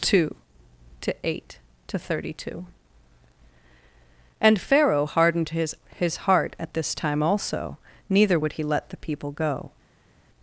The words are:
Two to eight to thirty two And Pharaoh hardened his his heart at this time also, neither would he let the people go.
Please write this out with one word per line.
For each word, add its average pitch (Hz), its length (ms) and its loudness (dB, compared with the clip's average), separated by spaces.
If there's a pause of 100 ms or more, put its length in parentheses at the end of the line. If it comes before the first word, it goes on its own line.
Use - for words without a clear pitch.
Two 170 320 2 (680)
to - 220 -4
eight - 360 -8 (280)
to 185 120 -6
thirty 160 440 -8
two 180 220 -10 (1700)
And 214 200 6
Pharaoh 226 460 4
hardened 165 440 2
his 165 260 -4 (200)
his 170 220 -2
heart 175 420 0
at - 140 -8
this - 220 -4
time 147 260 -2
also, 156 560 -2 (320)
neither 190 300 4
would 151 160 0
he 156 120 -4
let 151 260 -2
the 170 60 -10
people 147 360 -8
go. 151 400 -4 (720)